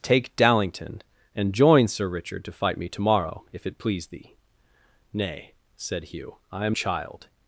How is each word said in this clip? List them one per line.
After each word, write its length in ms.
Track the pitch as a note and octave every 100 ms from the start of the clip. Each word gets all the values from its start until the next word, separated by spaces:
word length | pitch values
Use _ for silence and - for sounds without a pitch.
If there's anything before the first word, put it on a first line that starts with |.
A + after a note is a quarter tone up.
Take 340 | - C3 B2+
Dallington, 640 | - A#2 A2+ F#2+ - D#2+ - - _ _
and 180 | - G2+
join 340 | G2 D3 D3+ A2
Sir 200 | - G2
Richard 360 | F2 - F#2+
to 60 | F2+
fight 260 | - G2 -
me 120 | E2+
tomorrow, 540 | - G#2 G#2+ D#2+ - _
if 140 | A2 -
it 120 | -
please 280 | A#2 F#2+ -
thee!" 280 | E2 - _ _ _ _ _ _ _ _
'"Nay," 400 | G#2+ G2 D2 - _ _ _
said 280 | - F2
Hugh. 320 | D#2+ E2 C2 - _
"I 160 | F#2+ G#2+
am 100 |
child. 580 | G#2+ G2+ E2+ D2+ - - _